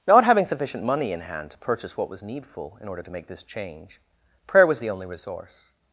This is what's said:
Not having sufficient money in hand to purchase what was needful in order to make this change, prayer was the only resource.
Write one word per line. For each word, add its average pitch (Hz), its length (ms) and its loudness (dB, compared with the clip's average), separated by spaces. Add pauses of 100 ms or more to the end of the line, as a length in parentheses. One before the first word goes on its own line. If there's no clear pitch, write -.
Not 226 180 10
having 214 200 6
sufficient 131 380 -4
money 120 280 0
in 85 100 -6
hand 78 300 -10
to - 80 -20
purchase - 360 -4
what 104 140 -4
was 98 140 -14
needful 104 580 -12
in 107 60 -12
order 87 160 -10
to - 80 -16
make 85 180 -10
this 92 160 -14
change, 87 560 -12 (480)
prayer 190 180 8
was 156 140 0
the 117 100 -4
only 95 160 -6
resource. 87 680 -14 (220)